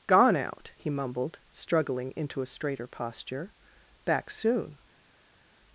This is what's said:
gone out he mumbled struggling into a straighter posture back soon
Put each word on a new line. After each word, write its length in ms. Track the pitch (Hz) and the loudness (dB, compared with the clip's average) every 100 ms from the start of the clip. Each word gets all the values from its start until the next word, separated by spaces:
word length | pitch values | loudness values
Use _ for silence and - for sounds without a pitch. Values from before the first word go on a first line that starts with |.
| - | 6
gone 280 | 190 247 | 8 8
out 360 | 160 107 - - | 4 0 -8 -18
he 140 | - 151 | -8 -4
mumbled 480 | 143 135 123 139 - _ | -2 -4 -2 -4 -6 _
struggling 600 | - - 165 147 127 131 | -14 0 0 2 -4 -4
into 260 | - 147 139 | -6 -6 -4
a 60 | 127 | -6
straighter 400 | - 147 139 120 | -4 -4 -4 -8
posture 640 | - 117 - - 131 190 _ - - - - | -6 -8 -8 -10 -8 -8 _ -20 -20 -20 -8
back 260 | - 143 - | 0 0 -2
soon 480 | - 220 240 - 147 - _ _ _ _ _ _ _ _ | -2 0 0 -2 -12 -20 _ _ _ _ _ _ _ _